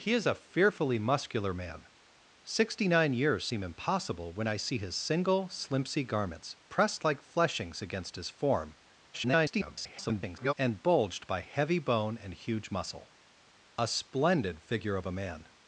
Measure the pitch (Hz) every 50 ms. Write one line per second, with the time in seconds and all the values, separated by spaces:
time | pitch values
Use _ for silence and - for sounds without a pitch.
0 | - 202 233 240 175 147 110 - - - - 160 185 208 - - 160 135 123 110
1 | 107 120 143 - - - - 117 101 98 90 90 90 85 78 78 - - _ _
2 | - - - - _ - _ _ _ - - - 226 214 - - 214 185 170 165
3 | 160 147 127 117 135 156 120 90 - - 123 104 95 87 87 - - 165 185 185
4 | - - 107 85 85 85 85 101 110 110 107 104 - - 143 107 101 92 87 -
5 | - - 151 170 185 190 190 190 190 180 - - - - 139 135 135 - - 156
6 | 131 110 113 104 101 90 80 76 - - - - - _ - - 202 208 - -
7 | - 156 147 131 - - - 170 170 156 - - 101 85 85 - 107 87 - 95
8 | 85 - - 92 87 - - - 143 143 120 87 78 78 78 _ _ - - -
9 | - - - - - 120 165 165 160 147 - 214 - - - - - - - -
10 | - 117 110 98 95 95 87 - 120 139 143 - 135 123 110 92 - 175 175 147
11 | 110 92 - - - - 98 90 87 - - 139 147 147 175 175 139 135 120 110
12 | 107 107 113 113 101 98 87 - - - 113 110 - - 101 92 87 - - 73
13 | - - - - _ - _ _ - - - - - - _ - 117 110 - -
14 | - - - 135 143 175 190 156 107 92 82 80 - - 123 107 95 104 98 95
15 | 90 95 90 92 98 92 82 78 76 - - _ _